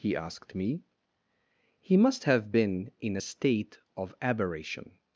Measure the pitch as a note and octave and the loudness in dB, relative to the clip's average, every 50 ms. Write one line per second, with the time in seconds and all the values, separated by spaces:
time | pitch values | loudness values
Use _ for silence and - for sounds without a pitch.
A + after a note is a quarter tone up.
0 | - G#2+ D#2+ C#2 D#2+ E2 - - - - - F#2+ F#2+ G#2+ D3 F3 _ _ _ _ | 0 -2 -2 -2 -4 -8 -12 -14 -18 -10 -8 -4 -4 -4 -4 -6 _ _ _ _
1 | _ _ _ _ _ _ _ _ _ _ _ _ _ _ _ _ _ - F#3 F#3 | _ _ _ _ _ _ _ _ _ _ _ _ _ _ _ _ _ 4 6 6
2 | A3 C4 C4 - - D3+ C3 A#2 G#2+ G#2+ G2+ A2+ A2 G2+ F#2+ F#2 F#2+ A#2+ _ _ | 6 6 4 0 2 4 4 4 2 2 2 2 2 2 0 -4 -6 -8 _ _
3 | - A2 F#2+ F#2+ F#2+ - - _ - C#3 A#2+ G#2+ G#2+ _ - _ _ _ _ - | -6 -4 -4 -4 -6 -8 -10 _ 0 0 0 0 -2 _ -14 _ _ _ _ -10
4 | F#2+ F#2 - _ - B2+ A#2+ A2 G2+ F2+ E2+ D#2 D#2 - - - - - _ _ | -10 -10 -8 _ -4 -2 0 0 -2 -2 -4 -8 -8 -10 -12 -12 -14 -18 _ _
5 | _ _ _ | _ _ _